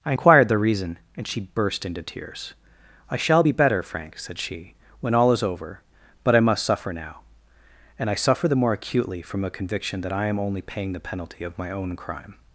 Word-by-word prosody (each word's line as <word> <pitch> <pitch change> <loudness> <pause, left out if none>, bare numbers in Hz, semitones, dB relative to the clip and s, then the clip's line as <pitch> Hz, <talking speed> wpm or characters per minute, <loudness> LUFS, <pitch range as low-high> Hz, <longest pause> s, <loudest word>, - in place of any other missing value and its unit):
I 145 - 0
inquired 135 -2 +8
the 110 -2 +3
reason, 100 -6 0 0.2
and - - -8
she - - -4
burst 100 +1 -3
into 85 -2 -7
tears. 85 - -11 0.6
"I - - -1
shall 165 +1 +5
be 155 -3 +5
better, - - +3
Frank," 80 0 -10
said - - -10
she, - - -8 0.2
"when 115 - -1
all 120 +1 +6
is 120 - +1
over, 90 -6 -5 0.4
but 120 - +6
I - - +8
must 110 -4 +3
suffer - - -1
now; 80 -2 -11 0.8
and - - -2
I - - +1
suffer 135 +6 +2
the 140 - +2
more 120 -3 +3
acutely 100 -4 -3
from 100 +3 -6
a 95 - -3
conviction 95 -1 -5
that 95 +1 -6
I 100 +2 -1
am 105 -1 -1
only 100 -2 -4
paying 95 -1 -7
the 90 - -7
penalty 85 -1 -10
of 85 0 -9
my 90 -1 -7
own 95 -2 -6
crime. - - -11
100 Hz, 215 wpm, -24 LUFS, 90-115 Hz, 0.8 s, inquired